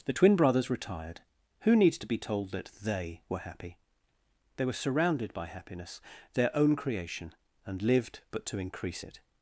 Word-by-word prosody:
The - - -1
twin 195 +2 +8
brothers 130 -8 +4
retired. 85 -9 -6 0.4
Who 225 +2 +7
needs 185 -6 +6
to - - -10
be 115 - -1
told 100 -3 -4
that 95 - -7
THEY 90 -6 -4
were - - -4
happy? 90 0 -13 0.8
They 130 - -1
were 130 - 0
surrounded 145 -4 0
by 85 - -6
happiness 90 0 -12 0.3
their 120 -1 +2
own 150 0 +6
creation, 90 - -5 0.3
and 95 0 -7
lived 125 +1 +2
but - - -7
to - - -4
increase 90 -1 -7
it. - - -16
110 Hz, 170 wpm, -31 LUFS, 90-135 Hz, 0.8 s, twin